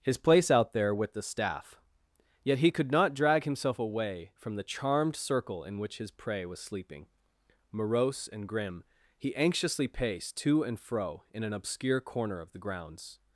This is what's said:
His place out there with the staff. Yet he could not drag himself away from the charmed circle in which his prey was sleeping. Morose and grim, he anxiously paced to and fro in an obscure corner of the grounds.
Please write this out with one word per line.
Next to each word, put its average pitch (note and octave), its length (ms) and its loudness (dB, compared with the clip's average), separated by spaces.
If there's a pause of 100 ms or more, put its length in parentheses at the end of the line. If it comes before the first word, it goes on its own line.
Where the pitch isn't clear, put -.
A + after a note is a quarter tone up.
His C3 160 0
place E3 320 6
out A#2+ 240 6
there G#2 220 2
with G#2 180 -2
the G#2 80 -8
staff. - 560 -4 (680)
Yet C#3 140 2
he D#3+ 140 6
could C#3+ 200 -2
not D#3+ 220 4
drag D3+ 300 4
himself C#3 340 -2
away G#2+ 580 -4
from A2 200 -8
the G2+ 80 -4
charmed D3+ 520 0
circle A2 480 -4
in G2 140 -8
which G#2 220 -6
his G#2+ 100 -6
prey G2 360 -6
was F2 140 -10
sleeping. E2 460 -10 (680)
Morose A#2 560 0
and G#2 200 -8
grim, G2 360 -4 (340)
he - 180 -6
anxiously D#3 520 0
paced - 500 -4
to D3+ 260 2
and A#2 160 -4
fro F#2 520 -6
in A2 120 -6
an G#2+ 100 -4
obscure B2+ 480 -2
corner G#2 400 -4
of E2+ 100 -14
the G2 80 -14
grounds. F2+ 600 -8 (160)